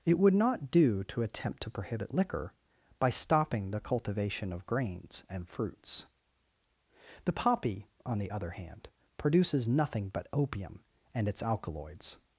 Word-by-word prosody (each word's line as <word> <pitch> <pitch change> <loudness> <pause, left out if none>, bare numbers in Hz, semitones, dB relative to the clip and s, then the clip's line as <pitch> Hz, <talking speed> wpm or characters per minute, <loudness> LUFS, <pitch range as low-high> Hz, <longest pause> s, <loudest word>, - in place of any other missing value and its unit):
It 170 0 +6
would 195 +1 +8
not 210 - +3
do 120 - +6
to 120 - -4
attempt 115 - -3
to - - -7
prohibit 115 - -6
liquor 190 +1 -1 0.5
by 130 - +5
stopping 125 -7 +3
the 105 - -2
cultivation 105 -5 -2
of 90 +2 -9
grains 95 -8 -2
and 90 -2 -8
fruits. - - -4 1.2
The 180 - +2
poppy, 120 - +1 0.2
on 120 -3 -1
the 100 -2 -4
other 100 -5 -5
hand, 85 -1 -13 0.3
produces 150 -5 +4
nothing 125 -6 +1
but 95 - -6
opium 130 -9 -2 0.3
and 110 -4 0
its 105 - +1
alkaloids. 85 -9 -3
115 Hz, 145 wpm, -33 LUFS, 100-150 Hz, 1.2 s, would